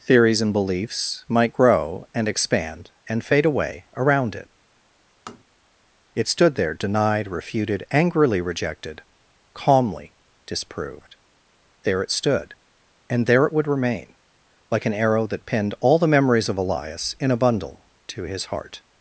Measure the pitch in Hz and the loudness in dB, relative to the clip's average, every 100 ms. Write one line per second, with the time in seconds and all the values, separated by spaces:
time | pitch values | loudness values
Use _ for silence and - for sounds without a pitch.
0 | - 127 113 110 110 104 98 90 110 - | 6 6 6 2 0 0 0 -2 -4 -8
1 | - - - 117 117 - 127 95 76 90 | -10 -10 -2 0 0 4 4 4 0 -10
2 | - 123 107 98 - 107 80 80 92 _ | -8 -4 -4 -4 -2 -2 -2 -10 -18 _
3 | - 113 - 143 160 127 78 80 _ - | -6 -6 2 2 2 0 -4 -6 _ -2
4 | 135 139 120 98 - _ _ _ _ _ | 0 2 0 -6 -16 _ _ _ _ _
5 | _ _ - - _ _ _ _ _ _ | _ _ -20 -20 _ _ _ _ _ _
6 | _ - 110 - 170 131 82 82 98 104 | _ -4 -4 2 2 4 -4 -2 -2 0
7 | 107 107 101 85 - 113 107 101 - 139 | 2 0 -2 -8 -6 -4 -2 -4 -2 0
8 | 175 165 147 98 87 82 82 80 82 78 | 0 2 2 2 -2 -4 -6 -8 -14 -14
9 | _ _ _ _ _ - - 135 120 - | _ _ _ _ _ -4 4 4 2 -6
10 | 73 _ _ _ - 92 - - 73 69 | -14 _ _ _ -10 -8 -8 -8 -8 -10
11 | _ - _ _ _ _ _ _ 110 92 | _ -20 _ _ _ _ _ _ -2 -2
12 | 98 - 151 117 - - _ _ _ _ | -2 -2 0 -2 -4 -20 _ _ _ _
13 | _ 120 117 123 156 156 147 139 123 104 | _ -2 4 4 4 0 -2 -2 -2 -4
14 | - _ _ _ _ _ _ - 117 104 | -8 _ _ _ _ _ _ -2 -2 0
15 | 110 110 110 101 - 117 101 - 123 160 | 2 2 0 -6 -4 -2 -2 0 2 4
16 | 165 143 135 117 107 95 92 80 78 80 | 4 4 4 2 0 -2 -2 -2 -6 -10
17 | - - 135 120 123 113 73 - _ _ | -10 -4 -2 2 2 2 -6 -14 _ _
18 | - - 85 95 - 85 - - _ _ | -16 -10 -8 -8 -6 -8 -8 -20 _ _